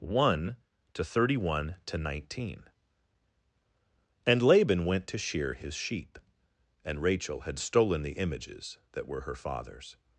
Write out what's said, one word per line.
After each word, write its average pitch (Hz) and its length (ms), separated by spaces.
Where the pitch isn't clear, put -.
One 104 540
to - 80
thirty 117 480
one 78 240
to - 120
nineteen 78 640
And 123 160
Laban 127 440
went 92 200
to - 140
shear 71 340
his 71 220
sheep: - 420
and 76 200
Rachel 87 380
had 69 180
stolen 104 420
the 73 180
images 71 600
that - 160
were 67 180
her 65 80
father's. 62 600